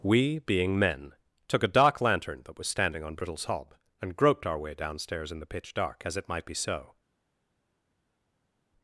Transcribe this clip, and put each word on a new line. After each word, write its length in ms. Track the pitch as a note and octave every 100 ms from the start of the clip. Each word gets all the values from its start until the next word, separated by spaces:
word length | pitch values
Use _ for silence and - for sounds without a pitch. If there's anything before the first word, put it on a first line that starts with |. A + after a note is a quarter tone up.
We, 360 | G2 A#2 C#3 D#3
being 400 | - F#2+ F#2 G2
men, 320 | G2 C2+ C#2 - _ _ -
took 140 | C3
a 60 | A2
dark 340 | B2+ C#3+ -
lantern 400 | A#2+ F#2 - C2+
that 120 | B1+ -
was 100 | D2+
standing 360 | - F#2 D#2+
on 100 | D#2
Brittle's 320 | D#2+ F2 D#2+
hob, 300 | - F2 C#2 _ _ _
and 140 | F#2
groped 320 | F2 D3 C3+ F#2
our 100 | D#2
way 160 | D2+
downstairs 580 | D2 D#2 D2+ - E2+ D#2
in 80 | E2
the 60 |
pitch 300 | D#2 F2+ -
dark, 280 | - E2+ -
as 100 | F#2
it 140 | F2 -
might 160 | E2+
be 100 | -
so." 400 | D#2 - E2 C2 _ _ _ _ _ _ _ _ _ _ _ _ _ _ _ _ _ _ _